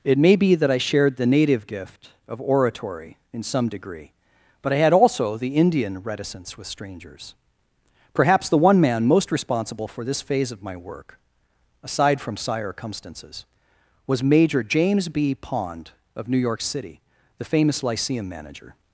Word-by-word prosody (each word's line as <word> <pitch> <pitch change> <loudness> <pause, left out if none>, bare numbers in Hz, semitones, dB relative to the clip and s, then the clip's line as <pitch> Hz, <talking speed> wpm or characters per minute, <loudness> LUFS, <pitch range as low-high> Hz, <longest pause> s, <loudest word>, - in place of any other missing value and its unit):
It 135 -1 +2
may 175 +7 +7
be 195 -3 +4
that 150 -5 +1
I 130 - +1
shared 140 0 +2
the 125 -1 -1
native 135 -5 +3
gift 100 -4 -13 0.2
of - - -11
oratory 135 -4 -2 0.2
in 115 - -9
some 120 0 -2
degree, 85 -7 -14 0.5
but 140 - -2
I - - +1
had 155 +2 +4
also 180 - +4
the 125 +4 -6
Indian 140 - +1
reticence 100 -2 -10
with 105 -4 -14
strangers. 95 -5 -14 0.8
Perhaps 190 +1 +3
the 165 - +4
one 185 +4 +6
man 120 -7 +1
most 185 +10 +3
responsible 115 -6 -4
for 120 - -12
this 135 +3 -3
phase 135 -3 -3
of 105 -4 -15
my 95 -2 -10
work, 90 - -17 0.6
aside 140 -1 +1
from 120 -5 -9
sire 105 -1 -5
cumstances, 105 +1 -13 0.6
was 130 -2 -2
Major 150 -1 +4
James 175 - +1
B. 150 -3 -2
Pond 80 -9 -8 0.2
of 110 - -11
New 130 +1 0
York 120 -3 -2
city, - - -6 0.4
the - - -9
famous 150 -2 +1
lyceum 115 -3 -3
manager. 75 -5 -16
130 Hz, 165 wpm, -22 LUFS, 105-150 Hz, 0.8 s, may